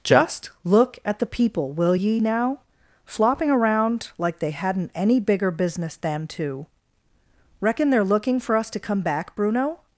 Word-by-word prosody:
"Just -, -, +4 dB
look 225 Hz, +7 st, +4 dB
at 210 Hz, 0 st, -2 dB
the 240 Hz, -, +1 dB
people, 190 Hz, -, -1 dB
will 170 Hz, +3 st, +2 dB
ye, 210 Hz, +5 st, +1 dB
now? 235 Hz, +5 st, 0 dB, 0.5 s
Flopping 260 Hz, +8 st, +1 dB
around 225 Hz, -3 st, +2 dB
like 170 Hz, 0 st, -3 dB
they 155 Hz, -2 st, -2 dB
hadn't 190 Hz, +3 st, -3 dB
any 225 Hz, +8 st, +3 dB
bigger 200 Hz, -4 st, +1 dB
business 170 Hz, -2 st, -3 dB
than 155 Hz, -1 st, -4 dB
to 145 Hz, -2 st, -7 dB, 0.9 s
Reckon 230 Hz, +8 st, +2 dB
they're 245 Hz, -6 st, +4 dB
looking 210 Hz, +6 st, +1 dB
for 235 Hz, -2 st, 0 dB
us 220 Hz, 0 st, 0 dB
to 215 Hz, -, -6 dB
come 205 Hz, 0 st, -2 dB
back, 160 Hz, -1 st, -3 dB
Bruno?" 250 Hz, +10 st, -1 dB
210 Hz, 160 wpm, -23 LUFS, 175-235 Hz, 0.9 s, Just